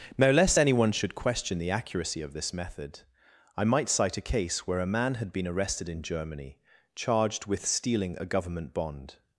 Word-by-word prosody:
Now 135 +1 +7
lest 175 +6 +7
anyone 125 -8 +5
should - - -1
question 120 -6 -2
the 85 +2 -3
accuracy 90 -7 -3
of 75 -2 -9
this 75 +4 -4
method 90 -5 -10 0.6
I - - +1
might - - +3
cite - - +3
a - - -6
case 85 - -2
where 90 0 -1
a 90 - -1
man 120 +7 0
had 115 -6 -7
been 95 -2 -3
arrested 95 -1 -2
in 80 -2 -8
Germany 75 -4 -7 0.4
charged 110 -1 0
with 100 -2 -3
stealing 100 -8 +1
a - - -7
government 85 -6 -4
bond. 70 -4 -7
90 Hz, 185 wpm, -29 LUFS, 80-115 Hz, 0.6 s, Now